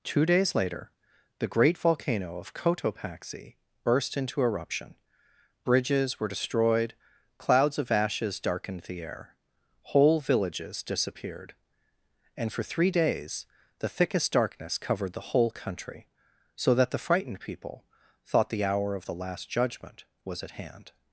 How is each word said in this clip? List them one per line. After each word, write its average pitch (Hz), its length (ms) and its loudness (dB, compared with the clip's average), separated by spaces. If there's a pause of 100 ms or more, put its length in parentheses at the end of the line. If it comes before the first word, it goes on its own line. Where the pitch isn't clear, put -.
Two - 220 2
days 180 300 2
later, 92 360 -2 (460)
the 113 100 -2
great 131 300 4
volcano 101 640 0
of - 160 -14
Cotopaxi - 1000 -4 (280)
burst 127 340 0
into 135 240 -4
eruption, 98 540 -4 (680)
bridges 131 560 2
were 110 80 -2
destroyed, 113 680 0 (420)
clouds 139 400 4
of 127 140 -2
ashes 107 480 0
darkened 90 420 -4
the 87 220 -8
air, - 320 -12 (480)
whole 151 360 6
villages 98 640 0
disappeared, - 720 -6 (840)
and 113 160 -4
for 113 120 -4
three 170 260 0
days 123 560 -2 (320)
the 107 120 -2
thickest - 420 0
darkness 107 480 0
covered 95 340 -2
the - 160 -10
whole 117 220 2
country, - 560 -10 (480)
so - 180 2
that 123 160 4
the - 160 -4
frightened 165 340 0
people - 460 -10 (400)
thought 113 240 2
the 104 140 0
hour 101 320 2
of 92 100 -8
the 90 120 -6
Last 92 340 -8
Judgment - 560 -4 (180)
was 90 200 -8
at 80 80 -12
hand. 95 420 -14 (200)